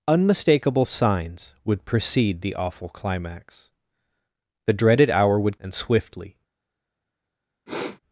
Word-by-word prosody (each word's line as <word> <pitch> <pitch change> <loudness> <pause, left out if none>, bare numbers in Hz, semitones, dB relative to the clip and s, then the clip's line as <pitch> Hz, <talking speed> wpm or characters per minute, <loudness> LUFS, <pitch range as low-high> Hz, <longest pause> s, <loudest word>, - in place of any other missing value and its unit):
Unmistakable 150 -6 +3
signs 90 -8 -2
would 105 -3 -3
precede 110 -5 0
the 100 -1 -5
awful 90 0 -7
climax. 85 -3 -9 1.0
The 110 - +3
dreaded 115 +7 +5
hour 100 +1 +3
would 105 0 -2
and 95 0 -13
swiftly. 115 +3 -3
105 Hz, 95 wpm, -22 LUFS, 95-125 Hz, 1.0 s, dreaded